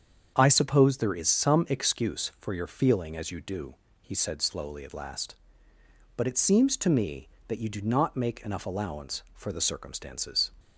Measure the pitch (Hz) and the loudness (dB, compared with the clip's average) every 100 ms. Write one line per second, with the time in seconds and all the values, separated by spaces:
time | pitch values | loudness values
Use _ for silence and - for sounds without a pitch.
0 | _ _ _ - 135 - 139 139 135 135 | _ _ _ 4 6 6 4 6 6 4
1 | 110 87 78 - - 156 170 135 - - | -2 0 -2 0 4 2 2 -2 -2 -2
2 | 113 67 - _ - 90 87 - 135 104 | -4 -4 -10 _ -8 -6 -6 2 4 4
3 | 80 80 82 87 80 95 69 - _ _ | 0 -8 -8 -8 -8 -8 -8 -14 _ _
4 | _ - - 76 - 87 73 73 69 76 | _ -6 -4 -4 -4 -4 -8 -10 -10 -10
5 | 71 67 - - - _ - _ _ _ | -10 -10 -12 -14 -20 _ -20 _ _ _
6 | - - 120 - - 202 269 277 185 135 | -14 -4 -2 0 4 6 6 4 4 4
7 | 95 69 - - - - 110 101 101 127 | 2 -4 -14 -20 -8 -4 -4 -4 0 2
8 | 160 131 120 113 104 98 - 92 101 76 | 2 0 -4 -4 -8 -6 -6 -6 -6 -8
9 | 69 - - - 107 80 - 73 69 - | -10 -12 -14 -12 -8 -4 -4 -4 -10 -12
10 | 69 65 - - - - - | -12 -10 -6 -2 -4 -6 -20